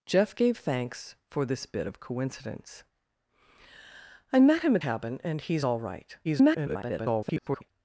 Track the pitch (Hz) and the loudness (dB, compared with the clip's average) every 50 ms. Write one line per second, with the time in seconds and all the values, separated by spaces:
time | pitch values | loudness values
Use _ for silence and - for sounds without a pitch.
0 | _ - - 185 214 - - - 240 240 226 - - 165 131 123 123 123 - - | _ 2 2 2 2 2 0 0 2 2 2 0 -2 -2 -2 -2 -4 -6 -10 -14
1 | - - - _ _ _ - 147 139 120 131 - - - - 104 78 - - _ | -18 -20 -20 _ _ _ -4 -4 -2 -2 -4 -6 -6 -8 -6 -4 -4 -4 -8 _
2 | - - 120 123 135 131 - - - 110 - - - - - - - _ _ _ | -12 -8 -6 -4 -4 -6 -6 -8 -12 -12 -12 -12 -14 -20 -20 -20 -20 _ _ _
3 | _ _ _ _ _ _ _ _ _ _ _ _ - - - - - - - - | _ _ _ _ _ _ _ _ _ _ _ _ -20 -20 -20 -20 -20 -20 -20 -20
4 | - - - - _ _ - 262 262 285 311 330 330 320 240 180 - 135 113 110 | -20 -20 -20 -20 _ _ 6 8 8 8 6 4 2 2 2 2 2 -2 -4 -4
5 | - 113 123 - - 165 156 151 - - 170 156 139 127 120 113 113 98 92 - | -4 -8 -8 -6 -6 -6 -6 -6 -2 -2 -2 0 2 0 0 -2 -4 -6 -8 -10
6 | - _ - _ _ 160 151 - 269 302 320 - 147 139 - 98 107 120 113 - | -14 _ -20 _ _ -2 4 6 6 6 6 2 -2 -4 -4 -6 -4 -6 -4 -4
7 | 113 123 113 110 104 - - - _ - 139 - - _ _ _ | -2 0 0 0 -2 -2 -4 -4 _ -4 -6 -6 -6 _ _ _